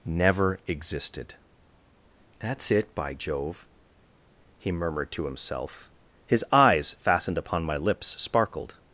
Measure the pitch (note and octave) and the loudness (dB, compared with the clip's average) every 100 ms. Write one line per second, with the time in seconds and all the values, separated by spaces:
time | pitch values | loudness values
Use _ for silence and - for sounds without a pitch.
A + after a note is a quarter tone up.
0 | - E2+ F#2 F#2+ F#2+ F#2+ - D#2 - D2 | -4 2 4 4 0 0 -6 -6 -4 -4
1 | - C#2 C2 - _ _ _ _ _ _ | -6 -8 -14 -18 _ _ _ _ _ _
2 | _ _ _ _ A2 C3+ - G#2+ - - | _ _ _ _ -8 -2 2 2 2 -6
3 | D2 C2+ - C#2+ C#2+ F2 - _ _ _ | -6 -6 -4 -4 -4 -8 -18 _ _ _
4 | _ _ _ _ _ _ G2 F2 E2+ D2+ | _ _ _ _ _ _ -4 -2 -2 -2
5 | C#2+ - D2 C2 - B1+ C2+ - - _ | -4 -4 -6 -4 -6 -6 -8 -12 -20 _
6 | _ _ - A#2 - C#3 C3+ E2 - - | _ _ 0 0 4 6 8 6 0 -2
7 | - F2 - E2+ - F2 D#2+ D2 F2 - | 2 2 2 -4 -2 -2 -2 -2 0 -2
8 | - - - A#2 G#2+ D#2+ - - _ | -4 -6 -2 0 0 -4 -12 -16 _